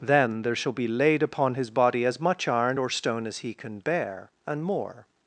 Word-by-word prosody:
Then 130 -6 +4
there 120 +1 -1
shall - - -1
be 125 -3 -3
laid 150 +7 +3
upon 140 -3 +1
his 130 -3 -3
body 125 +1 +3
as 125 +4 0
much 180 +1 +1
iron 125 +3 +2
or 130 -1 0
stone 115 -1 -2
as 105 - -6
he 120 - -7
can 105 -1 -12
bear, 100 - -3 0.2
and 150 +1 -4
more. 200 +3 -4
125 Hz, 215 wpm, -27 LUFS, 115-145 Hz, 0.2 s, Then